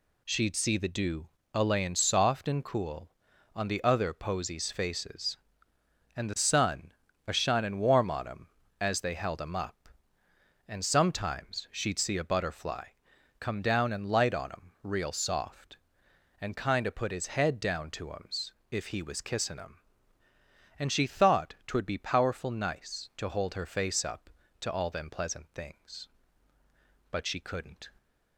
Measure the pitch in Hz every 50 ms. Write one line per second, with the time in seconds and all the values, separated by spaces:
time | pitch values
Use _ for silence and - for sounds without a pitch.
0 | _ _ _ _ _ - - - 113 104 - - - 120 110 101 98 92 87 98
1 | 101 90 82 78 80 - _ _ _ _ - 110 107 107 104 101 95 90 90 -
2 | - - - 98 98 117 135 - - 151 143 143 - - - 113 92 78 76 78
3 | 90 - _ _ _ _ _ _ _ _ _ 107 107 101 104 98 - 123 127 117
4 | 104 82 78 _ - 107 98 92 90 - 85 78 - - - - 95 90 87 -
5 | - - - - - - - _ _ _ _ _ _ _ _ _ _ _ _ _
6 | _ _ _ 123 117 107 104 - - - - 147 131 92 71 69 - 87 _ _
7 | _ _ _ _ _ - 101 - - 135 120 117 110 101 98 98 104 123 135 127
8 | 117 92 76 67 64 62 64 69 - _ _ _ _ _ _ _ 98 98 95 -
9 | - 87 85 82 101 92 82 80 78 80 90 92 78 - _ _ _ - - _
10 | _ _ _ _ _ _ _ _ _ _ _ _ _ - 110 95 95 - - 143
11 | 165 185 - - 101 85 69 64 - - - - - - - - - 107 92 -
12 | - - 101 87 80 - 92 92 90 80 - - - 82 - - - - _ _
13 | _ _ - _ _ _ _ _ - 123 110 104 98 113 113 117 120 120 107 101
14 | 101 98 107 113 123 123 98 78 67 65 - - - 87 _ _ - 98 101 98
15 | 82 73 - - - - 92 73 57 - - - - _ - _ _ _ _ _
16 | _ _ _ _ _ _ _ _ 101 104 - - - 135 131 127 113 104 - -
17 | 117 104 98 - - - - 135 143 156 135 110 - 101 90 80 78 78 - -
18 | - 73 73 - - - - - - - _ _ _ _ - 104 - - - 98
19 | 82 71 71 - - - 120 113 - - 87 - 95 90 - _ _ _ _ _
20 | _ _ _ _ _ _ _ _ _ _ _ _ - _ _ - 143 139 - -
21 | 139 127 - - 196 196 160 95 80 - - _ _ - - 123 101 - 101 -
22 | - - - 123 127 127 123 - - 127 117 110 104 90 78 - - - - -
23 | - - _ - 110 92 90 104 98 92 - 95 98 - - 101 98 92 87 -
24 | - - - - _ - - _ _ _ _ _ - 120 - 95 90 85 - 82
25 | 78 80 - - 87 82 - 80 78 _ _ - 80 73 - _ _ - - -
26 | - _ _ _ _ _ _ _ _ _ _ _ _ _ _ _ _ _ _ _
27 | _ _ - 85 - - - 90 _ - 101 87 - - - _ - - _ _
28 | _ _ _ _ _ _ _